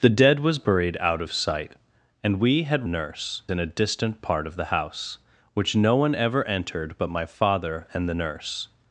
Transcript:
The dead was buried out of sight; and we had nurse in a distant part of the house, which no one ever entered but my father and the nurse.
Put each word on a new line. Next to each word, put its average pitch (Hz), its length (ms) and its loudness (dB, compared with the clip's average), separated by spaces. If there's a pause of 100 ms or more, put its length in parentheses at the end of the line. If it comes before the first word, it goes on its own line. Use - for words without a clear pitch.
The 123 80 8
dead 131 300 6
was 151 180 0
buried 87 420 0
out 85 220 0
of 82 100 -6
sight; - 420 -4 (500)
and 101 160 0
we 131 240 2
had 139 260 -2
nurse 82 640 -6
in 90 100 0
a 85 60 0
distant 107 560 -2
part 78 240 -2
of 82 100 -10
the 85 160 -4
house, - 460 -4 (340)
which 101 240 -2
no 110 220 4
one 147 180 2
ever 117 320 0
entered 87 480 -4
but 85 140 -4
my 85 160 -4
father 85 680 -2
and 90 160 -2
the 85 60 -2
nurse. 82 560 -6 (240)